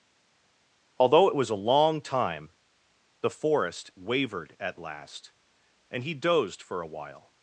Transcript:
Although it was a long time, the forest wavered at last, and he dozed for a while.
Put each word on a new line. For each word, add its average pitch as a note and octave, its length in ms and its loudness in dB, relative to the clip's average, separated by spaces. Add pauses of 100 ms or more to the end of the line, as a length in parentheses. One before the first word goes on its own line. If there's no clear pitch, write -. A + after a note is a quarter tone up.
(1000)
Although D3+ 280 8
it - 80 0
was B2+ 140 0
a A2 60 0
long C#3+ 460 2
time, E2+ 480 -4 (720)
the A#2 80 0
forest B2 680 -2
wavered G2+ 640 -4
at F2+ 200 -8
last, D2+ 520 -16 (600)
and B2 120 -8
he D#3+ 120 -8
dozed C#3+ 460 0
for F#2 200 -8
a E2 60 -8
while. D2 440 -14 (120)